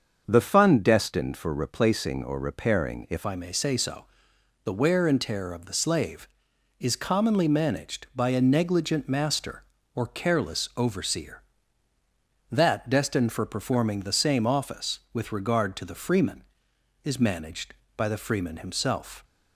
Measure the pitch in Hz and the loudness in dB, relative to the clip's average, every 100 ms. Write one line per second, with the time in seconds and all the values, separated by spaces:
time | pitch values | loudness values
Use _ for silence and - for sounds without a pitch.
0 | _ _ - 113 - 196 202 127 107 110 | _ _ 4 4 6 6 8 8 6 4
1 | - 92 67 - 85 73 76 - 113 107 | 4 -4 -4 -4 -4 -4 -4 2 2 2
2 | - 67 62 69 69 - 117 101 67 60 | -2 -6 -6 -6 -6 -4 0 0 0 -6
3 | 53 82 104 92 87 - 147 123 - 76 | -8 -6 -6 -8 -6 -4 -2 -2 -4 -8
4 | - _ _ _ _ _ - 95 151 180 | -18 _ _ _ _ _ -6 0 2 2
5 | 170 131 - 104 90 87 92 - 156 165 | 2 2 0 -6 -6 -10 -8 -4 -2 0
6 | 90 73 - _ _ _ _ _ 127 - | -2 -8 -20 _ _ _ _ _ -6 -4
7 | - 185 226 202 165 147 156 90 80 - | -2 0 2 2 2 2 0 -2 -8 -14
8 | - - 123 127 127 147 175 180 156 156 | -12 -4 0 4 4 4 2 0 0 -4
9 | - 135 151 - - - _ _ _ - | -2 -2 -2 -4 -6 -14 _ _ _ -6
10 | 120 - 175 170 82 - - - 123 95 | -6 -2 0 0 0 -6 -6 -2 -2 -2
11 | - 87 73 - _ _ _ _ _ _ | -6 -6 -8 -18 _ _ _ _ _ _
12 | _ _ _ _ _ 120 160 104 - 135 | _ _ _ _ _ 2 4 2 2 0
13 | 139 143 117 - 107 107 - 123 113 101 | 2 0 0 0 -4 -6 0 0 2 -2
14 | 95 - 156 135 110 139 - - - - | -4 0 2 2 2 0 -2 -8 -8 -8
15 | _ 120 - 107 101 117 101 - 90 - | _ -6 -4 -4 0 2 0 -4 -12 -10
16 | - 185 143 - - _ _ _ _ _ | 0 2 2 -2 -20 _ _ _ _ _
17 | 151 127 113 87 80 80 - - _ - | -6 2 2 0 -8 -12 -14 -16 _ -4
18 | 107 107 - 107 85 80 92 - 139 107 | -2 -2 -2 -2 -2 -8 -8 -4 -2 -2
19 | - - _ _ _ | -6 -20 _ _ _